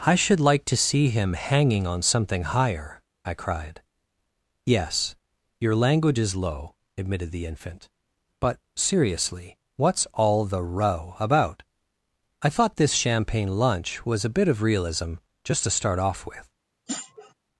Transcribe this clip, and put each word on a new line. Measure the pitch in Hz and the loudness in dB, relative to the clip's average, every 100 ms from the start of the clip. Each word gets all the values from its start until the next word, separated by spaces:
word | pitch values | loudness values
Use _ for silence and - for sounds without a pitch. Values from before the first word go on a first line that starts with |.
I | - | 4
should | 175 - 190 | 2 4 4
like | 143 143 | 4 2
to | - | 0
see | 123 - 143 143 | 0 2 2 2
him | 113 95 | 2 0
hanging | 87 - 139 143 104 | -2 0 2 4 2
on | 90 87 | 0 0
something | 87 120 104 95 | 0 0 0 -2
higher!" | 80 120 131 82 73 - _ _ | 0 0 0 -2 -8 -16 _ _
I | - | -10
cried. | 87 - 82 80 80 _ _ _ _ _ _ _ _ | -6 -4 -6 -8 -16 _ _ _ _ _ _ _ _
"Yes, | - 113 78 - - - _ _ _ _ | 0 2 2 -2 -4 -8 _ _ _ _
your | 113 | 0
language | 110 123 156 156 123 | 2 4 4 2 2
is | 107 92 | 0 -2
low," | 90 73 78 _ _ - | -4 -6 -12 _ _ -8
admitted | 95 95 87 | -4 -4 -4
the | 87 | -6
Infant. | 82 82 - 85 - _ _ _ _ _ | -8 -8 -12 -16 -20 _ _ _ _ _
"But, | 127 - _ - | -4 -4 _ -6
seriously, | - 190 120 85 - 90 87 - _ | 0 2 2 0 -4 -8 -16 -20 _
what's | - 156 - - | 0 0 0 -4
all | - 107 107 | 0 2 2
the | 104 95 | 0 -4
row | 87 90 104 85 85 - | -4 0 0 -2 -8 -8
about? | 107 151 95 - - _ _ _ _ _ _ _ | 0 2 0 -6 -20 _ _ _ _ _ _ _
I | 151 | -2
thought | - 226 - | 2 0 2
this | 147 | 2
champagne | - 123 117 104 110 98 95 | 2 0 0 0 -2 -2 2
lunch | 127 92 - - | 2 0 -6 -8
was | - 113 | -4 -2
a | 113 | 0
bit | 151 196 | 0 0
of | 113 | 2
realism, | 110 104 85 80 85 82 _ _ | 2 2 0 -4 -6 -10 _ _
just | - - | -4 -2
to | - | 0
start | - 110 90 | 0 0 0
off | 95 92 | 0 -2
with." | - - - _ _ _ - - - - - _ _ | -12 -16 -20 _ _ _ -10 -10 -10 -20 -20 _ _